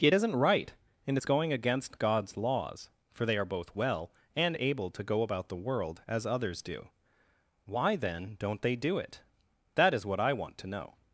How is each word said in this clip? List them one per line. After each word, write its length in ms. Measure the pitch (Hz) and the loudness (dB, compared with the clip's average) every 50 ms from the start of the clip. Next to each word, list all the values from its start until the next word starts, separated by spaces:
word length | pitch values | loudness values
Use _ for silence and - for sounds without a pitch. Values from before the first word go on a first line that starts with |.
It 140 | 147 147 | 6 6
isn't 240 | 180 196 220 233 156 | 6 6 4 2 2
right, 360 | 123 135 175 202 143 - - - _ _ _ _ _ _ | 4 4 4 4 2 0 -6 -14 _ _ _ _ _ _
and 100 | - 139 | -2 -2
it's 100 | 135 | 0
going 300 | - - 139 147 165 160 | 2 2 2 2 2 0
against 460 | 143 120 113 123 123 135 - - - _ | -2 0 2 0 0 0 -2 -8 -4 _
God's 380 | - 107 110 110 101 95 - | 2 2 2 2 0 -2 -6
laws, 520 | - 107 123 135 117 82 - - - - - _ _ _ _ | -4 -2 0 0 -2 -2 -6 -10 -12 -16 -20 _ _ _ _
for 140 | _ - 120 | _ -2 0
they 120 | 113 110 | 2 2
are 80 | 101 98 | 0 0
both 320 | 87 95 90 82 - - | -2 -2 -4 -4 -6 -4
well 340 | 101 113 135 110 80 82 - _ _ _ _ _ | -2 0 0 0 -2 -4 -8 _ _ _ _ _
and 220 | 147 170 175 160 | 0 0 0 0
able 340 | - 127 135 147 127 95 90 | 0 0 -2 0 -2 -4 -6
to 140 | - - 101 | -6 -8 -4
go 180 | 101 107 107 | 0 0 0
about 260 | 113 107 104 92 92 - | 0 0 -2 -4 -4 -6
the 60 | 95 | -8
world 480 | 87 92 123 135 117 90 80 80 - - - | -6 -4 -2 -2 -2 -2 -4 -6 -10 -6 -4
as 180 | 113 113 104 | -4 -2 0
others 340 | 107 120 127 120 95 85 - | 0 -2 0 -2 -4 -4 -6
do. 260 | - 90 80 - - - _ _ _ _ _ _ _ _ _ _ _ _ _ _ _ | -8 -8 -8 -8 -10 -16 _ _ _ _ _ _ _ _ _ _ _ _ _ _ _
Why, 300 | 104 101 120 139 202 220 | -4 -2 0 2 2 0
then, 400 | 170 117 92 85 87 90 80 107 - | 0 -2 -2 -2 -4 -8 -10 -8 -4
don't 200 | - 101 107 101 | -4 -4 -2 0
they 140 | - 123 127 | 0 0 0
do 240 | 120 131 151 196 147 | 0 0 -2 -2 -2
it? 240 | - - - - _ _ _ _ _ _ _ _ _ _ _ | -4 -6 -12 -20 _ _ _ _ _ _ _ _ _ _ _
That 180 | - 170 190 139 | 4 6 6 4
is 100 | 110 95 | 2 -2
what 140 | 98 98 92 | -2 0 2
I 140 | 107 131 | 2 2
want 260 | 143 107 85 76 - - | 0 -2 -4 -10 -10 -12
to 80 | - | -8
know." 280 | 95 101 98 71 - - _ _ _ | -8 -6 -6 -8 -10 -14 _ _ _